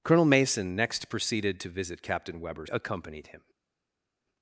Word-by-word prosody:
Colonel 165 +1 +6
Mason 130 -10 +4
next - - -1
proceeded 100 -5 -1
to 95 - -8
visit 90 -1 -7
Captain 85 - -6
Weber's 80 -2 -11
accompanied 75 -2 -7
him. - - -22
95 Hz, 135 wpm, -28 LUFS, 85-130 Hz, -, Colonel